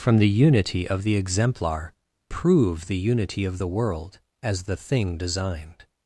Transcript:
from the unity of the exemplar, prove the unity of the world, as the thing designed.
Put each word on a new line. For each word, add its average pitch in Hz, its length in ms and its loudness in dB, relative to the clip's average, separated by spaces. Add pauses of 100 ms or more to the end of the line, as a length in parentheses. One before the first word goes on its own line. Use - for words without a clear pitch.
from 117 160 4
the 104 100 6
unity 101 600 2
of 95 160 -2
the 104 120 0
exemplar, 92 760 -2 (360)
prove 113 580 2
the 101 80 -2
unity 101 480 -2
of 92 160 -4
the 92 100 -4
world, 90 520 -4 (240)
as 98 220 -4
the 95 120 -4
thing 98 400 -2
designed. 87 720 -6 (200)